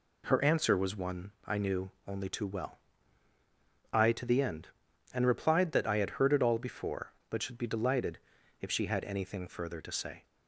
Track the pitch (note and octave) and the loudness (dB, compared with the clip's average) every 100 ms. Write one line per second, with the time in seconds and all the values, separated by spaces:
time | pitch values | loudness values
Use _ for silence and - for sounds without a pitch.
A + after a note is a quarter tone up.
0 | _ _ - C3+ C#3+ D#3+ - F#2+ F#2+ G#2 | _ _ 2 4 4 2 4 4 2 -2
1 | F#2 F2+ F#2+ _ - G#2 G2+ F#2 F#2 _ | -4 -4 -8 _ -4 0 2 0 -2 _
2 | - G2 F#2+ - G2+ G2 D2+ - _ _ | -8 -4 -4 -4 -4 -4 -6 -10 _ _
3 | _ _ _ _ _ _ _ _ _ A2 | _ _ _ _ _ _ _ _ _ 4
4 | A2 A2+ A#2+ B2 B2+ D#2+ - _ _ _ | 4 2 0 2 0 -6 -12 _ _ _
5 | _ B2+ B2 A#2+ - E3 F3+ B2+ A2 G#2+ | _ 0 0 2 2 2 2 0 2 0
6 | G2 - C3+ C#3+ B2 A#2 B2+ - E2+ D2+ | 0 2 4 4 4 2 -2 -6 -6 -6
7 | - _ _ A2+ - A#2+ A#2 A#2 A#2+ C3+ | -8 _ _ -6 -6 -6 -4 0 0 0
8 | F#2 - _ _ _ _ G2 - G2 G2 | -2 -6 _ _ _ _ -4 -2 0 -2
9 | - G2 F#2 G2 F2+ - E2+ E2 F2 - | -2 -4 -4 -6 -8 -8 -6 -8 -8 -8
10 | D#2 - _ _ | -8 -12 _ _